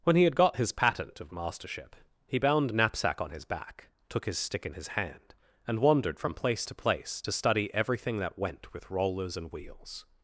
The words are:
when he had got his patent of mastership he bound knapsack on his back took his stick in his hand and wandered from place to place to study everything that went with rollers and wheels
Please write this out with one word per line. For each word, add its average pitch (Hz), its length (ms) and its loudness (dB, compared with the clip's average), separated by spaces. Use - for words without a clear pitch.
when 170 120 6
he 175 80 8
had 175 120 4
got - 220 6
his 117 160 0
patent - 480 0
of 82 120 -12
mastership 85 640 -8
he 131 120 -2
bound 139 360 2
knapsack 110 460 2
on 78 120 -4
his 76 120 -12
back - 440 -8
took - 180 -4
his 95 120 -4
stick - 280 -4
in 76 80 -8
his - 140 -10
hand - 460 -6
and 113 120 0
wandered 135 380 4
from - 160 -4
place 120 320 -2
to - 80 -12
place - 480 -2
to - 120 -6
study 107 420 2
everything 113 440 0
that 92 200 -2
went 90 360 -4
with - 180 -12
rollers 92 460 -2
and 82 140 -8
wheels - 540 -14